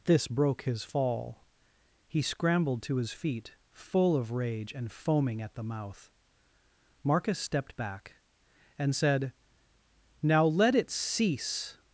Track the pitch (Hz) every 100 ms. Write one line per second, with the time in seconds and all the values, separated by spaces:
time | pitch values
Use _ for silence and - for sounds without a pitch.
0 | - 170 - 117 147 131 - 113 - 143
1 | 131 117 120 117 _ _ _ _ _ _
2 | _ 156 - - 170 175 156 123 - 131
3 | 117 - 165 117 - _ _ - - 190
4 | 185 151 113 123 120 113 107 135 117 -
5 | - 151 135 113 107 - 110 110 101 87
6 | - _ _ _ _ _ _ _ _ _
7 | 139 160 220 185 - 147 - - 107 98
8 | - - _ _ _ _ _ - 139 135
9 | 151 139 135 - _ _ _ _ _ _
10 | _ _ 151 156 160 160 226 254 - -
11 | - - 220 131 - - - - _